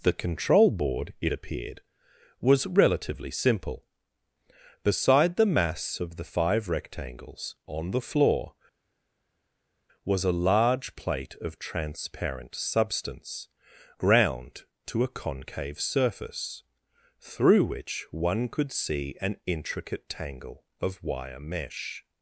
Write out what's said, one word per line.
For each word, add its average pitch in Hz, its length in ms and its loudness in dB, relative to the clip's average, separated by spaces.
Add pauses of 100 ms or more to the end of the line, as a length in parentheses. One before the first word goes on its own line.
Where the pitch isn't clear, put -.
The 90 100 4
control 151 580 4
board, 69 500 -2
it 78 120 2
appeared, 65 500 -6 (600)
was 135 260 4
relatively 113 680 2
simple. 95 520 0 (1000)
Beside 143 500 4
the 220 120 4
mass 90 520 0
of 85 160 -4
the 87 100 -6
five 95 440 0
rectangles, - 880 -6 (100)
on 82 240 -4
the 120 100 0
floor, 95 540 0 (1500)
was 95 200 0
a 90 160 2
large 113 540 2
plate 69 460 -4
of - 180 -6
transparent 76 960 -6
substance, - 920 -4 (480)
ground 92 680 2 (240)
to 113 180 -2
a 127 40 -2
concave 71 720 -8
surface, - 840 -4 (560)
through 165 460 6
which - 460 -6
one 90 400 0
could 143 200 -2
see 71 520 -4
an 98 240 -2
intricate - 640 -4
tangle 65 540 -10 (180)
of 95 220 -4
wire 65 360 -6
mesh. 76 680 -8 (180)